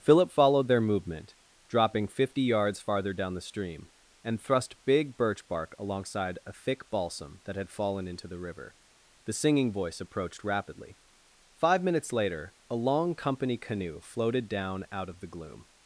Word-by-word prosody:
Philip 170 +5 +8
followed 140 -2 +7
their 125 -2 +6
movement, 95 -7 -2 0.3
dropping 110 -2 +3
fifty 135 +5 0
yards 105 -5 +3
farther 100 -1 -1
down 95 -1 -4
the 90 - -7
stream, 90 -2 -8 0.3
and 115 -2 -3
thrust 130 0 +1
big 140 -1 +4
birch 110 -5 0
bark 80 -2 -5
alongside 95 -2 -4
a - - -13
thick - - -4
balsam - - -5
that 100 - -8
had 95 -2 -6
fallen 100 -3 -3
into 90 -1 -10
the 90 0 -11
river. 90 -1 -11 0.5
The 110 - -4
singing 140 -1 +4
voice 95 -5 -5
approached - - -7
rapidly. 100 -1 -4 0.6
Five 180 +3 +4
minutes 170 -5 +1
later 100 -10 -1
a - - -4
long 140 +9 +2
company 135 -5 -1
canoe 95 -10 -6
floated 115 0 -1
down 95 -2 -4
out 95 -2 -6
of 90 -1 -14
the 95 - -12
gloom. 80 -3 -15
105 Hz, 165 wpm, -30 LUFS, 95-130 Hz, 0.6 s, Philip